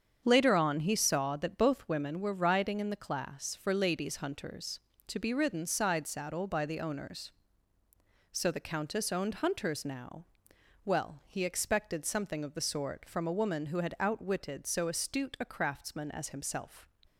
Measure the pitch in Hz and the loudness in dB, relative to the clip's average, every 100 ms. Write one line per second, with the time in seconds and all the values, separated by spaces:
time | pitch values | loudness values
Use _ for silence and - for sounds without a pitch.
0 | _ _ 240 247 262 185 156 147 160 220 | _ _ 6 8 8 6 6 2 2 2
1 | - 151 139 147 170 - 233 262 - 156 | 4 2 0 -2 -4 4 4 4 -2 -2
2 | 143 170 202 190 175 190 196 202 208 208 | -2 -2 -4 2 4 4 2 -2 -2 -4
3 | - 143 131 139 - - 202 190 190 156 | -4 -4 -4 -8 -8 -2 0 4 2 2
4 | 147 - 139 143 - - - - _ _ | -2 -4 -6 -6 -10 -10 -10 -10 _ _
5 | - 196 220 254 302 165 175 - 208 165 | -8 -4 0 2 0 0 -2 0 2 2
6 | 147 - 147 156 196 165 151 160 160 139 | 0 -6 -4 -4 -2 0 0 -2 -2 -4
7 | 131 175 - _ _ _ _ _ _ _ | -8 -10 -14 _ _ _ _ _ _ _
8 | _ _ _ - 180 151 - 156 151 214 | _ _ _ 0 0 0 -4 -4 -2 -2
9 | - 180 196 214 330 392 185 147 147 131 | -2 0 -2 0 0 0 -2 -2 -4 -8
10 | 123 156 - _ _ _ _ - - 170 | -10 -14 -18 _ _ _ _ -10 2 2
11 | - 151 - 202 180 - - 208 - 170 | 0 -12 -8 -2 -2 -2 2 0 0 -4
12 | - 214 202 156 147 160 - 151 139 - | -2 -2 -2 -4 -4 -4 -4 -2 -4 -6
13 | - 180 165 180 220 156 151 175 170 - | -6 -4 0 0 0 0 0 -2 -2 0
14 | 196 220 180 190 - 139 - - 170 165 | 0 0 -2 -2 -2 -8 -2 0 0 -2
15 | - 269 269 - - - 156 135 - 160 | -2 -2 -2 -6 -8 -2 -2 -2 -10 -8
16 | 151 - 147 143 - 139 - - - _ | -6 -6 -6 -6 -6 -6 -8 -18 -20 _
17 | _ | _